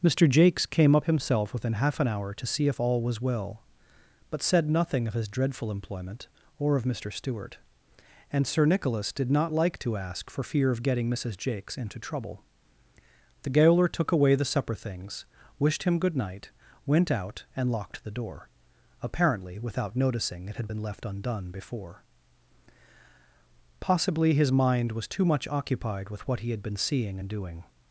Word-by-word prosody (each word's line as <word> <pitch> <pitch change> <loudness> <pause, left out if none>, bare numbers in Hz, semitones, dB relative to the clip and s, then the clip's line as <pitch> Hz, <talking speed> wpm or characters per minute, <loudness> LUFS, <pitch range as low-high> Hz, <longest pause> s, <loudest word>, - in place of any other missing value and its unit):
Mister 170 0 +6
Jakes 165 +5 +7
came 150 -3 +6
up 150 - +4
himself 130 - +1
within 120 -1 -2
half 140 +7 0
an 145 - +3
hour 100 -3 -3
to 120 - -8
see 145 +4 +1
if 140 - 0
all 120 0 +1
was 120 -2 -2
well; 115 -4 -3 0.7
but - - -5
said 170 -4 +4
nothing 155 -6 +1
of 110 - -5
his 115 -3 -3
dreadful 130 0 -2
employment 100 +1 -8 0.3
or 145 0 +2
of 130 -2 -1
Mister 110 -4 -3
Stewart; 115 -2 -7 0.7
and 140 -2 +2
Sir 150 +3 +3
Nicholas 135 - +1
did 135 -2 -2
not 155 +3 +2
like 165 +2 +2
to 115 -5 -3
ask 95 -2 -8
for - - -4
fear 135 0 +1
of 120 -2 -3
getting 125 -2 0
Missus 120 -4 -3
Jakes 105 0 -5
into 120 -6 -7
trouble. - - -8 1.0
The 140 - -4
gaoler 165 +5 +7
took 165 -1 -2
away 145 -5 +6
the 140 +1 +2
supper 130 -3 0
things, 100 -2 -9 0.3
wished 150 +2 +2
him 175 -2 +2
good 180 -3 0
night, 100 -5 -5 0.4
went 165 +5 +4
out 100 -2 -3
and 130 -1 0
locked 110 -6 -5
the 110 - -9
door, 115 +1 -8 0.5
apparently 105 - 0
without 105 -2 -5
noticing 120 -8 -1
it 105 - -9
had 115 -3 -5
been 110 0 -6
left 105 +1 -8
undone 100 -2 -5
before. 95 -1 -11 1.8
Possibly 165 -3 +3
his 145 -3 +4
mind 125 -3 +3
was 115 0 -5
too 190 - 0
much 150 -5 +1
occupied 115 -8 -3
with 105 +5 -11
what 125 - 0
he 120 +1 -5
had 110 -3 -5
been 105 -2 -5
seeing 105 -5 -1
and 95 0 -8
doing. 90 -5 -8
120 Hz, 180 wpm, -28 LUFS, 105-145 Hz, 1.8 s, Jakes